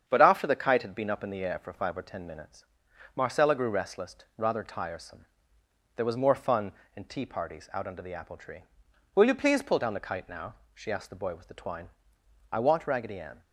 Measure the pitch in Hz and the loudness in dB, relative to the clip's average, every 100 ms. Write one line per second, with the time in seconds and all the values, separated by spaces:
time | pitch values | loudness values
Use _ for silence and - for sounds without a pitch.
0 | _ 123 160 190 160 131 139 127 101 92 | _ 8 8 8 2 2 4 4 2 -6
1 | 104 104 101 98 92 85 - - 92 87 | -4 -4 -4 -4 -4 -4 -8 -4 -4 -4
2 | - 98 85 78 73 - _ _ _ _ | -10 -12 -12 -14 -16 -20 _ _ _ _
3 | - - 127 - 151 143 123 98 87 - | -12 -2 0 4 4 4 0 -2 -4 -10
4 | 90 - _ - 110 113 95 - 87 85 | -14 -14 _ -2 -2 -2 -8 -8 -8 -8
5 | - 95 - _ _ _ _ _ _ - | -14 -20 -20 _ _ _ _ _ _ -4
6 | 117 117 135 127 - 117 98 - - - | -2 2 4 4 2 0 0 -12 -20 -16
7 | 98 - 123 92 82 78 - 95 98 90 | -10 -8 -6 -6 -8 -10 -10 -8 -8 -10
8 | 90 85 80 85 - 80 _ _ _ _ | -10 -12 -12 -16 -16 -18 _ _ _ _
9 | _ - 226 269 285 285 - 160 117 98 | _ 6 6 6 2 2 2 0 0 -4
10 | - 95 - 87 92 - _ - - 98 | -6 -8 -8 -10 -10 -12 _ -12 -6 -6
11 | - 92 98 85 - - 98 82 87 _ | -6 -6 -6 -6 -14 -12 -10 -10 -12 _
12 | _ _ _ _ _ 110 127 160 151 127 | _ _ _ _ _ 2 4 2 0 -4
13 | 110 95 76 60 _ | -4 -10 -12 -16 _